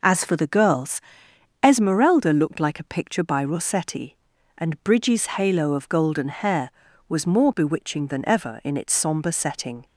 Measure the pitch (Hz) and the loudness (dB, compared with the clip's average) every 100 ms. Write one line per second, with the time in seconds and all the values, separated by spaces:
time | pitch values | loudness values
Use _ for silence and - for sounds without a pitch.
0 | 185 185 - 165 151 202 214 131 131 - | 2 2 0 0 2 2 4 2 -2 -10
1 | _ - _ _ _ _ 269 247 202 190 | _ -20 _ _ _ _ 4 4 2 4
2 | 294 339 175 147 156 - 151 - - - | 4 4 4 2 2 0 -4 -4 -8 -8
3 | - - 165 139 139 175 - 139 - 127 | -4 -4 0 0 0 -2 -2 -2 -4 -10
4 | 123 _ _ _ _ - 165 156 - 226 | -12 _ _ _ _ -6 -6 -4 0 2
5 | 247 226 - - 196 180 147 143 - 165 | 2 0 -2 -2 0 0 0 -2 0 0
6 | 160 151 139 - 208 170 127 _ _ _ | 0 -2 -6 -4 -2 -2 -4 _ _ _
7 | _ 165 170 196 277 202 147 156 - 151 | _ -4 0 2 2 2 0 -2 -4 -6
8 | 143 135 - 226 120 110 - 143 - - | -4 -4 0 0 -2 -10 -6 -6 -2 -2
9 | 156 156 170 165 151 - 127 120 117 | 0 -2 -2 -4 -4 -6 -10 -10 -16